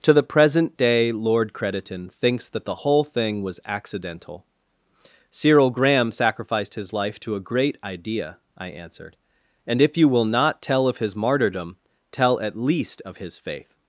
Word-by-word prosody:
To 155 - +7
the 145 -1 +5
present 155 +3 +3
day 120 -2 +3
Lord 110 0 0
Crediton 95 -2 -7
thinks 120 -1 -1
that - - -8
the - - -8
whole 145 +1 +4
thing 110 -8 -3
was 95 -2 -8
accidental.' 95 -4 -9 0.8
'Cyril 145 -3 +5
Graham 130 -1 +3
sacrificed 110 -1 -2
his 105 -3 -10
life 105 0 -4
to 110 -2 -6
a - - -6
great 125 +9 -1
Idea,' 100 +3 -7 0.2
I 95 - -11
answered; 85 -2 -17 0.5
'and 120 +3 +1
if 150 +2 +3
you 155 -2 +7
will 120 -4 +2
not 120 +8 +1
tell 130 -1 +1
of 125 - -2
his 110 -3 -4
martyrdom, 105 -7 -1 0.4
tell 125 -1 +2
at 105 -1 -6
least 135 +9 -2
of - - -15
his - - -12
faith. - - -11
115 Hz, 170 wpm, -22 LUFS, 100-135 Hz, 0.8 s, To